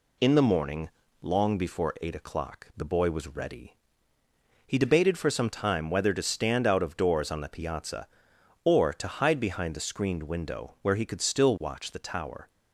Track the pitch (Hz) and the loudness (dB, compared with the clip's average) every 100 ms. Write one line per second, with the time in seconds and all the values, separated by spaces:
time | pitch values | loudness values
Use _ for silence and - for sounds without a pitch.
0 | _ _ 127 147 127 90 71 76 80 _ | _ _ 4 6 6 4 0 -6 -8 _
1 | _ _ - 92 104 101 87 - 80 - | _ _ -2 2 2 0 -2 -2 -4 -4
2 | 82 78 - - 67 - - - 78 87 | -8 -8 -6 -6 -6 -12 -20 -10 -2 0
3 | 87 78 73 71 67 60 - _ _ _ | 0 -2 -8 -10 -10 -10 -18 _ _ _
4 | _ _ _ _ _ _ _ 135 127 156 | _ _ _ _ _ _ _ 2 6 6
5 | 185 175 151 - 113 - 107 85 80 95 | 4 2 -2 0 -2 -2 -2 -2 0 2
6 | 101 90 - - 113 123 117 95 82 - | 2 0 -4 -2 0 2 4 2 0 0
7 | 92 80 73 78 71 - 82 80 - 57 | 2 2 -2 -6 -8 -8 -6 -6 -8 -12
8 | - _ _ _ _ _ 165 165 78 - | -12 _ _ _ _ _ 4 6 4 0
9 | 98 - 147 151 107 90 85 76 - - | -10 0 0 2 -2 -2 -4 -4 -8 -4
10 | 98 87 76 85 76 60 58 _ 101 98 | -2 -2 -4 -6 -4 -8 -10 _ 0 0
11 | 110 92 - - 135 98 76 65 - - | -2 -4 -2 2 2 2 -4 -8 -12 -12
12 | - 90 73 - - _ _ | -8 -6 -6 -12 -18 _ _